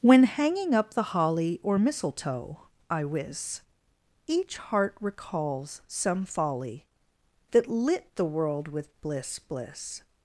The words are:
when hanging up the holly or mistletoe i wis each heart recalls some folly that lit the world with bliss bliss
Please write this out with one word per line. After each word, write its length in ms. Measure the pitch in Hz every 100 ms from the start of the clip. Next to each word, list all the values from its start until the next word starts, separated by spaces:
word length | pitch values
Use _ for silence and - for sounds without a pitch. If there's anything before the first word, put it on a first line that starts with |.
when 200 | 240 262
hanging 500 | 262 - 302 370 370
up 220 | 226 214
the 180 | - 214
holly 460 | 180 160 165 165 175
or 160 | 202 202
mistletoe 840 | 208 - 151 - 147 127 - 151 - _ _
i 140 | 165
wis 560 | 147 151 - - - - _ _ _ _ _ _ -
each 280 | 339 381 -
heart 400 | - 208 196 -
recalls 800 | 202 - - 170 151 135 143 - _
some 360 | - 196 180
folly 640 | 190 - 151 131 127 127 _ _ _ _ _ _ _
that 180 | 233 233
lit 340 | 226 254 359 - -
the 100 | 165
world 420 | 156 156 147 156
with 220 | 151 147 _
bliss 400 | 151 143 - -
bliss 640 | _ 131 113 - - - _ _